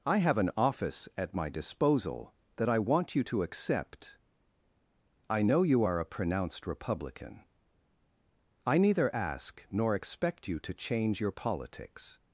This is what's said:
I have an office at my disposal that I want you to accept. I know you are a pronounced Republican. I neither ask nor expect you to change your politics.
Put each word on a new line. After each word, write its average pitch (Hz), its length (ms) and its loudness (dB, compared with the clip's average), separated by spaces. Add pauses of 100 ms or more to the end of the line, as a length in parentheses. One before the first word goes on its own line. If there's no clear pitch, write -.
I 175 120 4
have 156 220 4
an 92 180 4
office 110 580 0
at 92 200 -4
my 82 140 0
disposal 78 840 0 (220)
that 113 120 0
I 117 120 2
want 135 340 0
you 135 100 0
to 107 200 -2
accept. - 720 -6 (1120)
I 110 120 2
know 127 200 6
you 131 220 4
are 90 160 2
a 82 80 0
pronounced 92 640 -2
Republican. 73 760 -8 (1200)
I 135 140 4
neither 185 360 4
ask 85 580 -6
nor 110 240 2
expect - 520 -4
you 82 120 -2
to - 140 -8
change 110 460 -2
your 101 120 -2
politics. - 920 -8 (160)